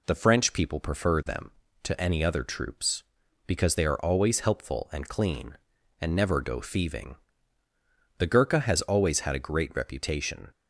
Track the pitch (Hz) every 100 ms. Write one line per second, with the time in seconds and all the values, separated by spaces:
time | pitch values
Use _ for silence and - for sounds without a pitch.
0 | - 85 110 117 - - 78 76 - 73
1 | 87 80 - - - - _ _ - -
2 | 90 82 80 69 - - - - - -
3 | _ _ _ _ - 90 87 - 78 71
4 | 82 92 104 113 - 104 - 65 - 73
5 | 69 - 101 69 - - _ _ _ _
6 | 80 87 101 73 62 62 - 98 82 57
7 | 53 67 _ _ _ _ _ _ _ _
8 | _ _ 87 120 135 160 131 87 - 101
9 | 92 76 78 67 - 78 76 - 64 67
10 | - 76 - 50 50 _